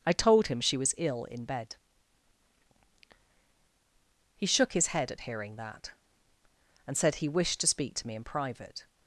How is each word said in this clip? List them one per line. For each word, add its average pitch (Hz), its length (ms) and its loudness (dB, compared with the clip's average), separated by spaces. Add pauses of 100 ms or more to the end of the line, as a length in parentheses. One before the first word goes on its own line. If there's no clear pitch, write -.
I 170 80 4
told 220 340 6
him 120 140 -2
she - 160 0
was 135 200 0
ill 135 280 -2
in 120 200 -10
bed. 120 320 -8 (2500)
He 202 100 -4
shook 247 260 2
his 175 160 2
head 147 240 -2
at - 100 -10
hearing 107 360 -8
that, 110 340 -12 (960)
and 135 100 -4
said 156 200 4
he 151 120 -2
wished 170 320 0
to 196 60 2
speak - 300 0
to - 100 -6
me 113 80 -8
in 113 100 -10
private. 131 600 -8 (240)